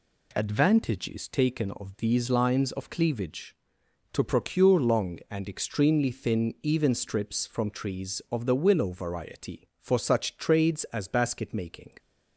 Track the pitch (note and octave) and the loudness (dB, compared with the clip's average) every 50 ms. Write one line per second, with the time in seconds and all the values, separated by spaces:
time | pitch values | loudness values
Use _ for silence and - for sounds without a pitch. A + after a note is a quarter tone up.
0 | _ _ _ _ _ _ - - A2+ G2+ G#2 A2 C#3+ F#3 A3 A3+ - - G#2+ F#2 | _ _ _ _ _ _ -4 -2 -2 0 2 2 4 4 4 2 2 0 -4 -4
1 | - - - - - - - - C3 B2+ B2 - A2 G2 - - - F#2+ G2 - | -4 -10 -10 -10 -12 -4 0 2 2 2 0 -2 -6 -6 -4 -8 -10 -12 -8 -4
2 | - A2+ A#2 B2 A#2+ B2 B2+ A#2+ B2 B2 B2+ C3+ C#3 B2+ - C3+ - - - - | 0 2 2 2 2 0 0 2 2 2 2 2 0 0 -2 -8 -10 -8 -2 0
3 | E3 E3 C#3 G#2+ F#2 D#2+ - - - - _ _ _ _ _ _ _ _ _ _ | 0 0 0 -2 -6 -6 -8 -12 -14 -14 _ _ _ _ _ _ _ _ _ _
4 | _ _ - - B2 - - A#2+ - - - F3+ F#3 F#3+ F#3+ E3+ C3+ A#2 A#2 A2 | _ _ -2 -2 0 2 2 0 0 0 2 4 6 6 6 6 4 4 2 2
5 | G2 F2 F2 D#2+ - _ G#2+ G2 G2 G2+ G2 - - - - - C#3+ D3+ D#3 D3+ | 2 -2 -6 -10 -10 _ -6 -6 -6 -6 -6 -6 -8 -4 0 2 4 4 4 4
6 | C#3+ C3 A#2+ - - A#2+ A2+ A2+ A2+ A2+ - _ - D3+ D#3 D#3+ D3+ C3+ A#2+ - | 2 0 -2 -2 -2 0 2 2 2 0 -2 _ -2 0 0 2 2 2 2 0
7 | - - - G#2+ G#2 _ - - - - - - A2 G#2+ - - - G2+ F#2 F#2 | -2 -2 -2 -2 -2 _ -4 -6 -6 -4 -4 -4 -4 -4 -4 -6 -6 -6 -4 -4
8 | F#2+ F#2+ - - - _ B2 A#2 A#2+ B2+ B2+ C3+ D#3+ G3 G3+ D#3+ A2+ F#2 F2+ F#2 | -6 -6 -8 -8 -6 _ -6 -4 0 0 0 2 4 2 4 4 2 -2 -2 -6
9 | F#2 E2+ F2 E2+ - - - - - - E2+ - _ _ _ _ - - B2+ A2+ | -6 -6 -6 -6 -8 -10 -14 -14 -12 -12 -12 -14 _ _ _ _ -2 0 0 0
10 | - - C3 A#2 - - _ _ - - D#3+ D#3+ D#3+ E3 D#3+ - - - - A2 | 2 2 2 2 2 -4 _ _ 2 2 4 4 4 2 0 -2 -6 -4 -4 -6
11 | G2 - - A#2+ B2 - - - A2 - - G#2 F2+ E2 - - - - _ - | -6 -2 0 0 0 0 -2 -6 -6 -4 -4 -6 -6 -6 -12 -16 -18 -20 _ -20
12 | _ _ _ _ _ _ _ | _ _ _ _ _ _ _